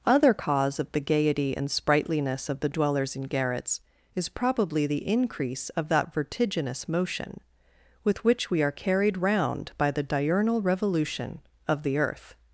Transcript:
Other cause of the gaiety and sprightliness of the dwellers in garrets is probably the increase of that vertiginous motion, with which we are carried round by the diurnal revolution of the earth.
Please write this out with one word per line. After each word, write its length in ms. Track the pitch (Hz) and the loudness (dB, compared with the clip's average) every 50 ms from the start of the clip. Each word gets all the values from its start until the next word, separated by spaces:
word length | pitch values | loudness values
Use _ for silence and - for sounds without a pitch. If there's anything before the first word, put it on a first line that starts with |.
| _ | _
Other 280 | 214 247 285 302 269 208 | 4 4 8 8 6 6
cause 460 | - - 156 143 139 135 139 139 - | 4 0 0 2 2 2 0 0 -2
of 120 | 147 - | -6 -2
the 80 | - 151 | -2 -4
gaiety 560 | 143 - 156 151 151 151 143 143 143 135 - | 0 2 2 4 4 2 2 2 0 -2 -2
and 140 | - 139 143 | -2 -4 -4
sprightliness 800 | - - _ - 147 151 - - 165 151 143 135 131 135 - - | -4 -2 _ 2 2 2 2 0 -2 0 0 -2 -4 -4 -4 -6
of 120 | 139 131 | -4 -2
the 80 | - 143 | -2 -2
dwellers 460 | - 160 151 147 143 143 135 131 - | 0 0 0 0 2 0 -2 -2 -4
in 80 | 135 135 | -8 -6
garrets 580 | 131 - 135 131 127 123 123 - - - - _ _ _ _ _ _ _ | -4 -2 -2 0 0 -2 -4 -4 -4 -6 -6 _ _ _ _ _ _ _
is 140 | 185 175 - | -6 -6 -6
probably 560 | _ - 247 254 254 - 208 160 156 156 147 | _ -2 -2 0 0 0 -2 0 0 0 0
the 200 | 143 147 143 - | 0 0 -2 0
increase 640 | - 214 240 254 233 - - 143 120 127 - - - | 0 0 0 0 -2 -2 -4 -4 -4 -4 -6 -10 -6
of 200 | - 160 156 151 | -4 -4 0 2
that 240 | - - - - - | 2 2 2 0 -4
vertiginous 760 | 156 143 _ - - 240 208 - 170 143 127 131 - - - | -4 -4 _ 0 -2 0 0 0 -2 -4 -4 -6 -6 -6 -4
motion, 520 | 160 175 185 - - - - - - - _ _ _ _ _ _ _ _ _ _ _ _ _ | -2 -2 -2 -2 -4 -8 -8 -10 -10 -16 _ _ _ _ _ _ _ _ _ _ _ _ _
with 200 | 208 196 - - | -2 -2 2 2
which 260 | 226 226 226 - - | 2 2 2 0 -2
we 120 | 185 160 | 0 2
are 100 | 147 143 | 2 0
carried 460 | 143 - - 196 185 190 202 214 190 185 | -2 -2 -2 0 2 2 2 2 0 0
round 540 | 175 196 214 202 156 127 120 98 - - - | 0 0 2 2 0 0 -2 -4 -8 -10 -2
by 160 | - 147 143 | 0 0 0
the 100 | 143 151 | 2 0
diurnal 600 | 143 - 151 139 143 151 175 196 214 226 233 233 | -2 0 0 0 2 2 2 2 2 2 0 0
revolution 800 | 196 180 185 185 214 202 180 160 151 - - - 120 - - - _ _ _ _ _ - | 2 0 0 2 0 0 2 0 0 -2 -4 -6 -8 -8 -10 -14 _ _ _ _ _ -2
of 160 | 156 147 147 | -2 0 0
the 140 | 143 135 147 | -2 2 2
earth. 360 | 147 120 - - - - - _ _ _ | 0 0 -2 -10 -16 -20 -20 _ _ _